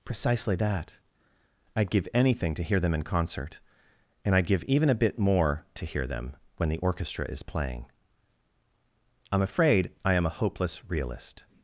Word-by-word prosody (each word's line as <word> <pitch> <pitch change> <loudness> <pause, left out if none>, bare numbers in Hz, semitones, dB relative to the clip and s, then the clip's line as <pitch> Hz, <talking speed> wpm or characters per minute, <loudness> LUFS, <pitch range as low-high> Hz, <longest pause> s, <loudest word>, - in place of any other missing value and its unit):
"Precisely 115 -2 +3
that. 95 -3 -2 0.8
I'd 105 -4 +1
give 100 -2 +1
anything 120 -9 +3
to 85 - -4
hear 95 +2 +1
them 85 -2 +1
in 80 -1 -2
concert, 80 -1 -3 0.7
and 100 -2 +3
I'd 95 -1 +5
give 95 -1 +1
even 145 +3 +3
a 130 - +5
bit 115 +1 0
more 80 -7 +2
to - - -4
hear 65 - -4
them 65 0 -7 0.2
when 80 - 0
the 80 +1 -2
orchestra 90 -1 -2
is - - -6
playing. 65 -3 -5 1.5
I'm 100 -1 +2
afraid 100 - +3
I 95 - +3
am 90 -1 +3
a 80 - 0
hopeless 80 - -2
realist. - - -6
90 Hz, 165 wpm, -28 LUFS, 80-105 Hz, 1.5 s, I'd